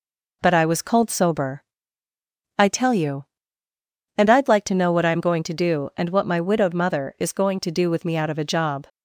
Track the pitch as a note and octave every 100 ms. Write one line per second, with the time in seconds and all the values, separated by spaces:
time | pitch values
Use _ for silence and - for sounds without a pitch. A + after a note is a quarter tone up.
0 | _ _ _ _ F3+ E3+ D#3+ E3 - A#3
1 | A3+ - F3 D#3+ C3+ C#3 _ _ _ _
2 | _ _ _ _ _ - G3+ - B3+ A3
3 | D3+ C#3 - _ _ _ _ _ _ _
4 | _ - G#3 B3+ C4+ G#3+ - F#3 F3 E3+
5 | E3 E3 F3 E3+ D#3+ D#3+ F3 D#3 C#3 -
6 | E3+ F#3+ - E3+ F3 G#3+ F#3+ F3 F3+ D3+
7 | C3+ - F3 - G3 F#3+ F#3 D#3+ F3 E3
8 | E3+ E3 D#3 D#3 D3+ E3+ D#3 C#3+ - _